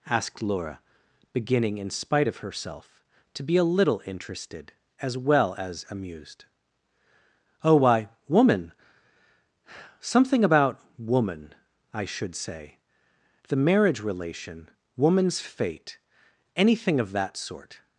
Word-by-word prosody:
asked - - -2
Laura, 95 -8 -4 0.5
beginning 115 -3 0
in 100 -1 -8
spite 145 +9 0
of - - -3
herself - - -11 0.3
to - - -8
be 165 +6 0
a 180 - +5
little 180 +4 +2
interested 95 -2 -11 0.3
as 130 -2 -5
well 130 -7 +3
as 90 -4 -8
amused. 90 -7 -13 1.2
"Oh, 160 0 +7
why; 120 -6 +4 0.2
woman 230 - +4 1.3
something 255 -1 +4
about 150 - +4 0.2
woman, 110 -11 -2 0.4
I - - -5
should - - -7
say; 75 -4 -10 0.7
the 145 - -1
marriage 170 - +4
relation, 85 -4 -9 0.3
woman's 175 +5 +3
fate, - - -7 0.6
anything 200 - +3
of 100 -5 -4
that 95 -2 -3
sort. - - -11
125 Hz, 115 wpm, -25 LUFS, -, 1.3 s, Oh